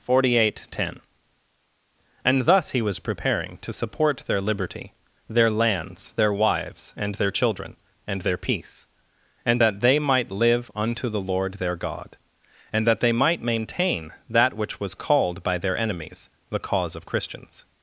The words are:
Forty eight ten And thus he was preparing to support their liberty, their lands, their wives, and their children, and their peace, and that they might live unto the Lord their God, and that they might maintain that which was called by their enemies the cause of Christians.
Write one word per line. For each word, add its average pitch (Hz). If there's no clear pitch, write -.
Forty 127
eight 113
ten -
And 127
thus 175
he 123
was 104
preparing 95
to -
support 143
their 101
liberty, 98
their 113
lands, 104
their 107
wives, 95
and 104
their 101
children, 98
and 98
their 92
peace, -
and 117
that 107
they 131
might 131
live 117
unto 113
the 104
Lord 95
their 90
God, 85
and 110
that 113
they 120
might 131
maintain 113
that 117
which 107
was 98
called 92
by 90
their 92
enemies 90
the 104
cause 87
of 82
Christians. -